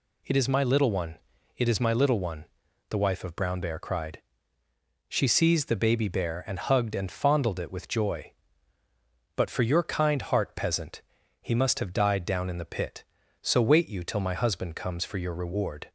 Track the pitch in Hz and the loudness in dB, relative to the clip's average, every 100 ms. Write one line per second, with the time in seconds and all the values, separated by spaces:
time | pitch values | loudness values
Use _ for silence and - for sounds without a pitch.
0 | _ _ - 139 123 135 131 139 131 95 | _ _ 0 0 2 2 2 4 4 2
1 | 82 80 _ _ _ - 120 107 120 117 | -2 -6 _ _ _ -2 0 2 2 4
2 | 139 110 87 78 80 _ _ _ _ 107 | 2 2 0 -6 -12 _ _ _ _ 0
3 | 98 92 90 - 92 92 85 80 - 90 | 0 0 -6 -2 -2 0 -4 -6 -4 -4
4 | 78 - _ _ _ _ _ _ _ _ | -4 -10 _ _ _ _ _ _ _ _
5 | _ - 135 - 165 165 - 107 113 113 | _ -2 0 4 4 4 2 0 2 2
6 | 104 92 87 85 90 95 - 135 117 101 | 0 0 -2 -4 -6 -8 2 2 2 -4
7 | 98 - 139 151 120 87 82 92 - 113 | -4 0 2 4 2 -2 -4 -6 -4 -2
8 | 104 82 - _ _ _ _ _ _ _ | -2 -2 -8 _ _ _ _ _ _ _
9 | _ _ _ - 113 - 117 156 170 - | _ _ _ -2 0 2 2 2 2 0
10 | 151 147 - 120 101 - 95 85 78 - | 2 0 2 0 0 -2 -2 -2 -6 -12
11 | _ _ _ _ - 120 131 - 95 92 | _ _ _ _ -2 0 0 0 -2 0
12 | 101 101 85 92 92 87 85 - 76 - | 2 0 0 -2 -2 -4 -6 -4 -4 -6
13 | _ _ _ _ - 127 113 160 160 98 | _ _ _ _ -2 2 4 4 2 -6
14 | 87 104 95 90 120 95 87 80 95 87 | -4 -2 -2 0 -2 -2 -6 -6 -6 -6
15 | - 98 90 85 87 95 90 76 - | -6 -4 -4 -4 -2 -2 -2 -6 -14